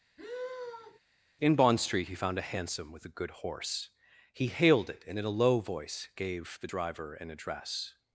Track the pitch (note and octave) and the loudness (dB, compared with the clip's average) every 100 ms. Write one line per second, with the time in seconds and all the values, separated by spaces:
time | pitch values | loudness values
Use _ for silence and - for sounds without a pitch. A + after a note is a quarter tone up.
0 | _ - G#4 B4 B4+ B4+ B4 A#4 A4 G#4+ | _ -18 -10 -6 -6 -6 -10 -12 -18 -20
1 | _ _ _ _ D3+ C#3+ B2+ A2+ - G2+ | _ _ _ _ 2 6 6 4 2 -2
2 | E2+ F#2 F#2+ F#2 - G2+ E2+ - D#2 D#2+ | -2 -4 -2 -2 -4 -6 -4 -8 -10 -14
3 | F2 - F2 - F#2 D2 - - - _ | -16 -8 -8 -6 -8 -6 -6 -8 -8 _
4 | _ - _ - B2+ - E3 C3 F2+ - | _ -20 _ -4 -4 6 8 8 6 -8
5 | - G2+ G#2+ G#2 B2 B2 G#2 E2+ D2+ - | -6 -2 0 6 6 6 2 -6 -6 -10
6 | - - F#2+ F2 E2+ - F2 F#2 E2+ E2 | -12 -6 -4 -4 -6 -10 -6 -2 -2 -4
7 | D#2 D#2 E2 D#2 - D2+ - - - _ | -8 -8 -10 -8 -6 -6 -6 -8 -8 _
8 | _ | _